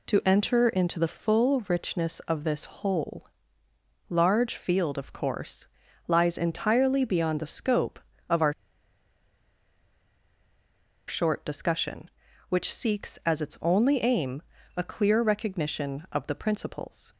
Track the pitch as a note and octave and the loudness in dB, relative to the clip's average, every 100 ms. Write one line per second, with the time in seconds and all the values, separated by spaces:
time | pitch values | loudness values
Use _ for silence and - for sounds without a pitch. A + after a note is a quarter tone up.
0 | - G3+ F#3+ G3 G3+ A#3+ A#3+ F#3+ F3+ - | 2 2 4 2 4 2 4 2 0 0
1 | D#3+ - - A3 B3 C#4 G#3 F3 - - | -2 -2 0 2 4 2 0 -2 -2 -2
2 | E3 - - D#3+ D#3 D3+ - - G3 F#3 | -4 -4 -4 -2 0 -2 -6 -6 -2 -2
3 | - E3+ - _ _ _ _ _ _ _ | -2 -8 -16 _ _ _ _ _ _ _
4 | _ E3+ F3 G#3+ A#3+ - - F3+ D#3+ C#3+ | _ 2 4 4 0 -2 0 0 0 -2
5 | - - C#3 A#2+ - - - _ _ _ | -6 -4 -4 -2 -8 -14 -20 _ _ _
6 | - E3+ F3 - E3+ - G#3 A#3+ C4+ C4+ | 0 2 2 2 -2 0 2 4 4 2
7 | B3+ E3+ E3 D#3 D#3 - - A3+ B2+ - | 2 2 2 -2 -4 -4 0 0 0 -6
8 | _ _ - E3+ D3+ D3 _ _ _ _ | _ _ -2 2 2 0 _ _ _ _
9 | _ _ _ _ _ _ _ _ _ _ | _ _ _ _ _ _ _ _ _ _
10 | _ _ _ _ _ _ _ _ _ _ | _ _ _ _ _ _ _ _ _ _
11 | - - E3 - - D3 - E3 - - | -10 -2 0 0 -4 -4 -2 -2 -4 -8
12 | - _ _ _ _ F3+ - - A3+ G#3 | -16 _ _ _ _ -2 -2 -2 -2 -2
13 | - - - D#3 D#3 - E3+ F#3+ B3 D4 | -4 -6 -2 -2 -4 -4 0 2 4 2
14 | A#3+ A#3 C3 C3+ - - - - F3 - | 2 0 -2 -6 -12 -20 -10 -8 -8 0
15 | G#3 A3 A3 G#3 G#3 F3+ D3 - C#3+ C#3 | 2 4 2 0 -2 -2 -4 -2 -4 -6
16 | - C#3+ - D3 A3 G#3+ - - G1+ - | -4 -6 -4 -2 -2 -2 -4 -8 -10 -10
17 | - | -12